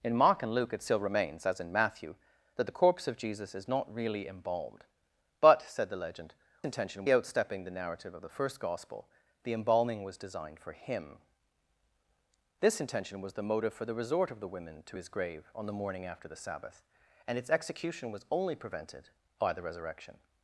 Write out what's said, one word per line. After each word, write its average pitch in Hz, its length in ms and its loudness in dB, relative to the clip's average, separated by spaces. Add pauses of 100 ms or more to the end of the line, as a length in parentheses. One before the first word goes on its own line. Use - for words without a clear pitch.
In 117 140 0
Mark 170 240 6
and 113 120 -2
Luke 120 200 0
it 104 80 -6
still 110 180 2
remains, 98 460 0
as 92 140 2
in 85 120 -6
Matthew, 104 440 0 (400)
that 123 100 2
the - 60 -6
corpse 180 360 6
of 120 100 -2
Jesus 107 360 -4
is 98 140 -6
not 131 260 0
really 107 340 -2
embalmed: 85 580 -6 (540)
but, 156 220 12
said 101 300 -4
the 95 100 -4
legend, 82 320 -8 (320)
intention 98 420 -4
outstepping 110 560 2
the 90 140 -8
narrative 87 360 -6
of 85 80 -12
the - 140 -14
first 139 240 -4
gospel, 90 480 -6 (360)
the 120 100 -2
embalming 113 500 4
was 98 140 -8
designed 78 420 -10
for 80 140 -10
him, 78 460 -8 (1400)
this 214 220 4
intention 101 400 -4
was 95 120 -8
the 104 140 -4
motive 110 260 0
for - 120 -6
the 113 100 -4
resort 139 360 0
of 107 100 -10
the 95 100 -6
women 82 340 -10
to - 120 -10
his 90 120 -8
grave 85 460 -4
on 107 140 -6
the 104 40 -4
morning 98 340 -4
after 90 220 -10
the 78 80 -12
sabbath, - 460 -10 (440)
and 120 120 -2
its 123 120 -6
execution 160 600 0
was 101 200 -10
only 175 240 0
prevented 78 540 -10 (280)
by 90 160 2
the 87 80 -6
resurrection. 82 560 -8 (260)